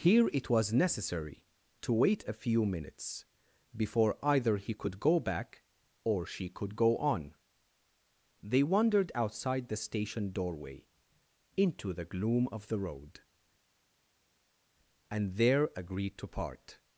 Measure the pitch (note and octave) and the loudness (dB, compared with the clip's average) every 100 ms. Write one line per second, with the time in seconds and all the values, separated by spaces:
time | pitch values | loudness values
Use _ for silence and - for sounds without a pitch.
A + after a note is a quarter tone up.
0 | E3+ A3+ A3+ C#3 - A#2 G2+ A2+ F3+ - | 6 6 4 0 2 2 4 2 2 0
1 | - E2+ D2+ - _ _ _ _ - A2+ | -4 -4 -6 -12 _ _ _ _ 0 4
2 | D3+ G#3+ - G#2+ B2 A2+ G#2+ F2+ C#2+ - | 4 2 -4 -6 0 0 0 -2 -6 -10
3 | - - - _ _ _ _ G#2+ G#2+ A#2 | -12 -12 -16 _ _ _ _ -4 -2 2
4 | A2 - C#3+ C#3+ A#2 G#2 - A2+ G2+ G2 | 2 2 0 2 2 0 -2 -4 -4 0
5 | D3 F3 A#2 E2+ A#2+ - _ _ _ _ | 2 2 0 -4 -6 -16 _ _ _ _
6 | A2+ G2 E2 - F2+ - G2+ G#2 A#2 A#2 | -2 0 -2 -6 -8 -6 -8 2 2 4
7 | D3 G#2 D2 _ _ _ _ _ _ _ | 0 0 -4 _ _ _ _ _ _ _
8 | _ _ _ _ G#2 B2+ D3 G3 A3+ G3+ | _ _ _ _ 0 2 4 2 2 2
9 | F#3 A#2+ A2 - C3 C3 B2+ G#2+ - A2 | 0 -2 -2 -2 -4 -4 -4 -8 -4 -4
10 | G#2+ - G2+ G2 F2+ D#2 C#2 C2+ _ _ | -4 -4 -4 -2 -4 -4 -10 -12 _ _
11 | _ _ _ _ _ - G3 - G2+ E2+ | _ _ _ _ _ 0 0 0 -6 -4
12 | E2+ F2+ G#2+ A#2+ B2 A2+ - G#2+ F#2 C#2+ | -6 -2 0 2 0 -4 -4 -4 -2 -6
13 | D2 - _ _ _ _ _ _ _ _ | -14 -20 _ _ _ _ _ _ _ _
14 | _ _ _ _ _ _ _ _ _ _ | _ _ _ _ _ _ _ _ _ _
15 | _ G#2 G2+ F#2+ A#2 C#3 D3+ - F2 F#2+ | _ -4 -4 2 4 4 0 -4 -6 -4
16 | G2 - G2+ - D#2+ B1 - - _ | -4 -6 -8 -6 -6 -8 -20 -20 _